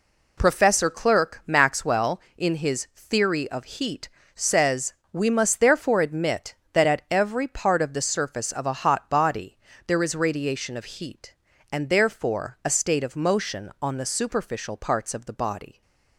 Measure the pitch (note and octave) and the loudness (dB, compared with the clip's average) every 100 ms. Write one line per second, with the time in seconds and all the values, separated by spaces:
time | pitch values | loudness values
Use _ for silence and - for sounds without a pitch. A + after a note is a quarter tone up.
0 | _ _ _ _ F#3 - G3+ G3+ E3 - | _ _ _ _ 0 4 4 4 -2 0
1 | A3+ G#3+ D#3+ - - D3+ C#3 - D#3 A2+ | 2 4 2 -6 0 4 4 2 0 0
2 | A#2 F3+ _ _ F3 D#3+ D#3 B2+ - _ | 0 -2 _ _ -2 0 -2 -4 -8 _
3 | _ A3 G3 D#3+ C#3 C3 - - B3+ D#3 | _ 0 2 0 -4 -8 -12 -8 -8 -8
4 | - _ _ - - F#3 C#3+ C3 - _ | -14 _ _ -6 0 2 2 0 -6 _
5 | _ E3 A3 A#3 A3 - A#3+ D4+ - G#3 | _ -2 0 2 0 4 4 4 2 0
6 | D#3 D#3 E3 A#2 - _ _ D#3+ D#3 D3 | 0 -2 -2 -4 -8 _ _ 2 4 2
7 | _ F3+ G#3 A3+ C#4 - G3 F3 D3+ C#3 | _ 0 0 -2 -6 -2 0 2 0 -2
8 | - - C#3+ B2 - - C3+ C3 D#3+ C#3 | -4 -2 -4 -4 -6 -4 -6 0 2 2
9 | _ C#3+ D#3+ A#2 F#2 _ _ - - E3+ | _ 2 2 -2 -10 _ _ -16 -2 0
10 | E3 D#3 E3 D3 C#3+ C3+ - A#2+ - - | 0 0 -2 0 -4 -4 -8 -10 -12 -14
11 | D3+ - - _ _ _ _ D3 C#3+ F#3 | -14 -14 -20 _ _ _ _ -6 0 2
12 | G#3 - B2+ G#2+ - - C#3+ - - D3+ | 2 0 -4 -2 -6 -6 -4 -2 0 0
13 | C3 D3+ E3 G#3 - G2 G2+ - C#3 C3+ | -2 -2 0 0 -2 -10 -12 -6 -6 -4
14 | C3 - A#3 A#3 - A2+ - G#2+ - A#2 | -4 -4 -4 -4 -4 -10 -8 -10 -2 -2
15 | - A2+ A2+ A2 A#2 G2+ - _ _ _ | -2 -10 -12 -6 -4 -4 -12 _ _ _
16 | _ | _